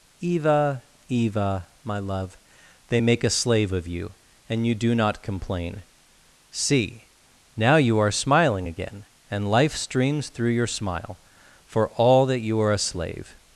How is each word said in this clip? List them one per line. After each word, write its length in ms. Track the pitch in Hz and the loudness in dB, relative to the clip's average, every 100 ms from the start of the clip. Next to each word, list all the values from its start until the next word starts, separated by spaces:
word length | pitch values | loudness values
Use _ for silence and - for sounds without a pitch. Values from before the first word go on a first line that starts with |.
| _ _ | _ _
"Eva, 600 | 175 175 151 147 147 135 - _ - | -2 0 2 2 2 -2 -10 _ -4
Eva, 580 | 123 113 104 98 95 87 _ | 0 0 0 0 -2 -8 _
my 160 | 113 101 | -8 -6
love, 380 | 98 95 92 - _ - - _ _ | -4 -6 -6 -12 _ -20 -20 _ _
they 120 | 120 | 0
make 240 | 117 117 | 2 2
a 60 | 120 | 0
slave 420 | - 123 113 104 | 0 2 2 2
of 140 | 92 85 | -2 -4
you 260 | 87 90 - _ _ - | -8 -10 -14 _ _ -6
and 180 | 113 117 | -2 0
you 80 | |
do 200 | 110 113 | 0 2
not 280 | 117 107 104 | 2 0 -2
complain. 600 | - 95 - 92 85 95 - _ _ _ _ _ _ | -8 -8 -6 -6 -6 -10 -18 _ _ _ _ _ _
See! 540 | - - 139 98 113 _ _ _ _ _ - | -8 0 0 0 -8 _ _ _ _ _ -2
now 200 | 110 160 | 4 4
you 220 | 123 110 | 4 4
are 120 | 107 | 2
smiling 580 | - 135 147 160 98 | 0 2 2 4 0
again, 400 | 85 82 92 101 - _ _ | -6 -8 -10 -12 -20 _ _
and 200 | 104 101 | -4 0
life 260 | 110 151 | 2 2
streams 540 | - - 127 131 147 - | -2 -4 -2 0 -2 -6
through 220 | - 117 | -4 -2
your 160 | 120 117 | 0 -2
smile, 500 | - 101 87 - 90 _ - - - _ | -4 -6 -6 -8 -16 _ -20 -20 -20 _
for 220 | 113 110 | 0 0
all 300 | - 120 131 131 | 2 4 6 4
that 120 | 127 | 0
you 220 | 110 110 | -2 0
are 100 | 107 | 2
a 60 | 101 | 0
slave." 600 | - 87 85 - - - _ | -2 -6 -8 -10 -16 -20 _